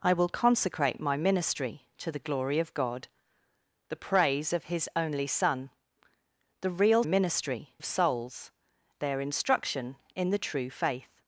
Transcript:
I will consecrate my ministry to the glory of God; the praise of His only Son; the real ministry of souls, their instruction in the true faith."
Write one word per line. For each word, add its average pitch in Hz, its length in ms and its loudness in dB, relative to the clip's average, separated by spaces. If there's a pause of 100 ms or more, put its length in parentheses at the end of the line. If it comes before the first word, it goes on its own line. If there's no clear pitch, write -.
I 180 100 4
will 175 160 4
consecrate 208 680 2
my 143 160 0
ministry 151 720 -2 (120)
to 170 120 -4
the 143 140 -8
glory 139 320 0
of 160 160 -2
God; 127 340 -2 (840)
the - 120 -8
praise 151 500 2
of 165 120 -2
His 170 320 -4
only 151 320 0
Son; 135 420 0 (920)
the 185 100 0
real 214 320 4
ministry 170 720 -2
of - 80 -16
souls, 127 680 -2 (480)
their 139 220 -2
instruction 139 760 -2 (220)
in 180 140 0
the 202 80 0
true 127 300 -4
faith." 131 440 -4 (160)